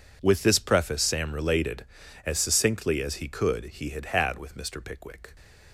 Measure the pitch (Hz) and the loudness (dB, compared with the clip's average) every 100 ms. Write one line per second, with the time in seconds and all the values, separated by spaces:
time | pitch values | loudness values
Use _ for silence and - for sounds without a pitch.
0 | - - 95 98 113 107 - 92 - 76 | -20 0 4 6 6 4 4 2 2 -2
1 | - 80 78 73 78 80 69 - - - | 0 0 -2 -2 2 2 0 -6 -14 -20
2 | - - - 76 - - 110 113 - 73 | -20 -10 -4 -2 0 2 2 0 0 0
3 | 69 - 71 - 98 58 65 - 73 76 | -2 -6 -8 0 0 0 -6 -8 -8 -8
4 | 73 92 69 - 69 71 71 - - - | -2 0 0 -4 -12 -10 -10 -10 -12 -12
5 | - - - - - - - | -14 -16 -20 -20 -20 -20 -20